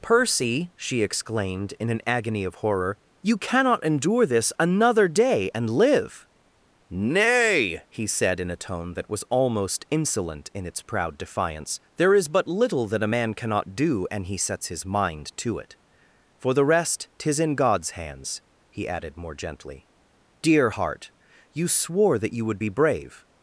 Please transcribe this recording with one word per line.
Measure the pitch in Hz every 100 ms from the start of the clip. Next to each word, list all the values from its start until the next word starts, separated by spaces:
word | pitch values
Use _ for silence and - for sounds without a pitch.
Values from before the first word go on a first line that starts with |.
"Percy," | - 233 247 - 120 123 175
she | _ - 123
exclaimed | 104 - - 110 95 92 98 -
in | 113
an | 113 -
agony | 123 117 107
of | 92
horror, | - 110 98 90 104 _ _
"you | 190 226
cannot | - 254 262 233
endure | 156 151 156 233
this | 196 117 113 -
another | 170 190 233 226 190
day | 151 254 185 95
and | 113 117
live!" | 120 254 247 - - - _ _ _ _ _ _
"Nay!" | 90 107 175 226 247 226 180 101 80 -
he | - 107
said | - 101 92
in | 90
a | 87
tone | - 90 85
that | 87 -
was | 104 -
almost | 127 131 110 98 - -
insolent | 156 147 110 87 76 -
in | 101
its | 90 -
proud | - 107 85 73
defiance, | 90 - 87 76 73 - _
"there | - 180
is | 202 147
but | 180 -
little | 185 247 143 110
that | 107
a | 104
man | 120 113
cannot | 104 117 104 -
do | 98 160 110 90
an | 104
he | 90 95
sets | - 95 -
his | 85
mind | 95 101 95 78 73 -
to | 120 92
it. | - - _ _ _ _ _ _
For | 127
the | 131
rest, | 139 165 165 - - _
'tis | 156 147
in | 160 139
God's | 127 98 87
hands!" | - 78 67 67 - _ _ _
he | 104 -
added | 85 80 80
more | 85
gently. | 71 85 73 67 69 _ _ _ _ _ _
"Dear | 156 156 120
heart! | 107 82 - - _ _ - _
you | 147 170
swore | - - 175 208 120
that | 107
you | 117
would | 110 101
be | 107
brave | 98 156 90 65 - _ _